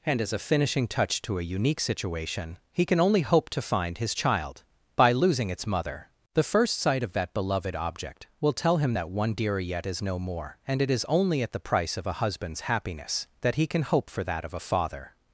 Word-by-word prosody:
And 140 -7 +2
as 110 -1 -2
a 105 - -1
finishing 140 -4 +2
touch 105 - +1
to - - -3
a 85 -1 -4
unique 125 - 0
situation, 85 - -3
he 175 - +2
can 180 -1 +3
only 195 +3 +6
hope 160 0 +4
to - - -2
find 85 -3 -2
his 115 -1 -1
child - - 0 0.3
by 125 -2 +8
losing 125 - +3
its 90 - -6
mother! 90 -5 -3 0.3
The 155 - +4
first 215 +7 +3
sight 130 -2 +2
of 105 -7 -5
that 90 -1 -2
beloved 95 -3 -2
object - - -7
will 150 0 +3
tell 170 +1 +3
him 140 -6 +1
that 105 - -3
one 105 +3 -1
dearer 105 -4 -1
yet 90 0 -5
is 95 0 -4
no 95 -2 -2
more; 85 -5 -7
and 135 0 -1
it 140 0 +2
is 125 -5 +2
only 165 -3 +3
at 115 - -3
the - - -7
price - - +1
of - - -7
a - - -4
husband's 80 - -3
happiness - - -2
that 125 +1 +2
he 160 +1 +3
can 160 +2 0
hope 135 - +1
for - - -4
that - - -4
of - - -12
a - - -7
father!" - - -2
115 Hz, 225 wpm, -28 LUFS, 95-150 Hz, 0.3 s, by